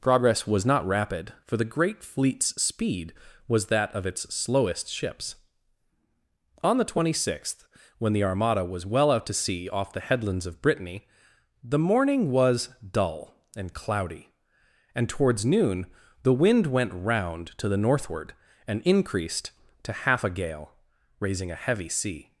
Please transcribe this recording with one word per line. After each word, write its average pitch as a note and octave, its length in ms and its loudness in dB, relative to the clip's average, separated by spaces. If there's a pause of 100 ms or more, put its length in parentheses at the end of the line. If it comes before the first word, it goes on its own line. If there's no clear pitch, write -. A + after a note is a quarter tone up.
Progress B2 460 4
was G2+ 180 2
not C3 220 2
rapid, F#2+ 460 -2 (120)
for A#2+ 120 -4
the A2+ 80 0
great E3 380 -2
fleet's - 440 0 (140)
speed F2 520 -4 (340)
was A2 200 2
that G#2+ 260 0
of F#2+ 140 -2
its F2+ 140 -4 (120)
slowest A#2 560 0
ships. - 460 -8 (1300)
On G#3 140 2
the B3 80 2
Twenty E3 420 0
sixth, - 420 -8 (320)
when A2 140 2
the G#2 100 4
Armada G2+ 420 2
was F2+ 200 -8
well C3+ 260 4
out A#2 160 0
to G#2+ 60 -6
sea F2+ 360 -4
off G2 240 -4
the - 60 -6
headlands G2 480 -2
of E2+ 140 -12
Brittany, F#2+ 440 -2 (580)
the C3 160 0
morning A#3 520 2
was B2+ 380 2 (200)
dull F2 460 -2 (200)
and F#2+ 200 -8
cloudy, F#2+ 540 -4 (680)
and A#2+ 120 0
towards A#2 380 2
noon B2 400 2 (380)
the C3 100 6
wind G3 320 6
went B2+ 280 0
round F2+ 640 -2
to G#2+ 120 -2
the G2+ 80 2
northward G#2 560 0 (340)
and A2 140 -4
increased F3 720 0 (320)
to G#2+ 100 -8
half - 300 0
a G2+ 80 -2
gale, D#2+ 420 -8 (460)
raising F#2+ 320 -4
a D#2+ 100 -10
heavy G2 280 -4
sea. - 400 -6 (100)